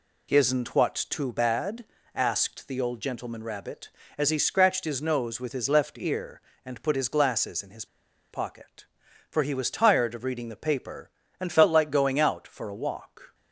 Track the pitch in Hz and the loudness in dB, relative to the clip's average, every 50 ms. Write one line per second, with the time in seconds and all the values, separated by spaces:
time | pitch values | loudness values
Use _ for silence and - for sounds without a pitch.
0 | _ _ _ _ _ - 135 143 131 - 131 127 120 - - 147 123 - - - | _ _ _ _ _ 2 2 4 4 4 0 -2 -4 0 2 2 2 2 0 -6
1 | - _ - - 143 127 107 113 120 117 113 123 147 190 220 233 233 _ _ _ | -6 _ -6 -6 -6 -4 -2 0 0 2 2 0 -2 -6 -8 -8 -14 _ _ _
2 | _ _ _ 117 127 120 107 - - - _ - - - 135 127 127 123 123 113 | _ _ _ 0 0 0 2 0 -2 -2 _ -12 -10 -6 -4 -2 -2 -2 -4 -4
3 | 113 135 123 113 127 120 117 110 110 113 107 101 92 120 147 _ - - _ _ | -6 -6 -6 -6 -8 -8 -8 -8 -6 -6 -8 -6 -8 -10 -10 _ -16 -20 _ _
4 | - - - - 147 143 156 147 - - - 190 185 185 180 - - 160 143 123 | -20 -16 -4 -2 0 0 2 0 0 0 4 4 4 4 4 0 -4 -4 -4 -2
5 | 147 160 156 139 120 117 110 - 127 117 - 127 110 131 147 151 139 - _ - | 0 0 0 0 0 -2 -4 -6 -6 -6 -4 -4 0 4 4 4 2 2 _ -6
6 | 208 165 139 107 90 73 73 - _ _ _ _ _ 131 127 - - 156 139 135 | -2 -2 -2 -2 -4 -8 -14 -18 _ _ _ _ _ -12 -12 -4 -2 0 0 0
7 | 127 - - 151 143 131 120 - - 107 87 - - 95 95 113 - _ _ _ | -2 0 2 2 2 2 2 -2 -4 -4 -6 -10 -10 -10 -14 -14 -14 _ _ _
8 | _ _ _ _ _ _ - 139 117 95 _ - - _ _ - - _ _ _ | _ _ _ _ _ _ -6 -6 -6 -6 _ -16 -20 _ _ -20 -20 _ _ _
9 | _ _ _ - _ _ - 160 131 147 139 127 131 - - - 220 220 175 131 | _ _ _ -20 _ _ -2 -2 0 0 -2 -2 -2 -4 0 4 4 4 6 4
10 | 120 117 107 113 110 131 127 113 120 113 110 _ - 156 151 123 - - 78 71 | 2 0 -2 -4 -6 -4 -4 -4 -8 -10 -10 _ 0 0 0 0 -2 -8 -12 -12
11 | - _ _ _ _ _ _ _ 185 175 - 160 160 175 160 160 156 151 143 143 | -14 _ _ _ _ _ _ _ -8 2 6 6 6 8 6 4 4 4 2 2
12 | 139 135 131 143 156 135 92 87 - - - - 120 104 101 110 135 143 104 - | 2 2 2 4 2 2 2 0 -10 -18 -12 -10 -8 -8 -8 -6 -6 -6 -6 -6
13 | - _ _ - - - _ _ _ _ | -12 _ _ -20 -20 -20 _ _ _ _